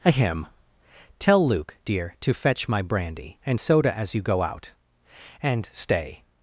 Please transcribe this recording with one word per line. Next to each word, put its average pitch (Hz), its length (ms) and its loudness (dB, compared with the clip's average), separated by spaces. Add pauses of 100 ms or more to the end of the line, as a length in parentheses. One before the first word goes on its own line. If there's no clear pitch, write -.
Ahem! 110 440 2 (720)
Tell 196 260 6
Luke, 104 400 0
dear, 90 360 -4
to 127 120 0
fetch - 340 0
my 104 140 -2
brandy 87 640 -6
and 127 160 0
soda 151 380 2
as 110 180 -6
you 104 80 -2
go 92 200 0
out. - 300 -8 (720)
And, 123 300 -2
stay! - 500 -4 (200)